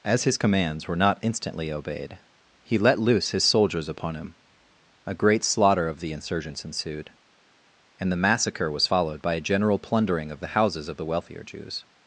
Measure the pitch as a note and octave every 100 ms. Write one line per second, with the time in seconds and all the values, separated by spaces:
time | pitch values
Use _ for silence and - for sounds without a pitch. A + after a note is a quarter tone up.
0 | G#2 B2 C3+ B2 A2 G2 E2 D#2 - E2+
1 | G2+ F#2+ A2 A2+ - E2+ D#2+ D2+ D2 D#2
2 | C#2+ - _ _ _ _ - A2 A2 C3
3 | A2+ A2 - F#2+ - A2+ G2+ E2+ D#2 D#2
4 | E2 D#2 D#2+ - _ _ _ _ _ _
5 | - F2+ G#2 A2 - - G2+ F#2+ E2 D2
6 | E2 D2+ - E2+ D2+ C#2+ E2+ - E2 D2+
7 | - _ _ _ _ _ _ _ _ _
8 | F#2 F2 G2 A2+ - - E2 D2 - F#2
9 | D#2+ D2+ F2 E2 D2+ G2 G#2+ G2 - A2+
10 | G#2 E2+ D2+ D2+ E2+ A2 G#2+ D#2+ D2+ D2
11 | D#2+ E2 - D#2+ - - - - - _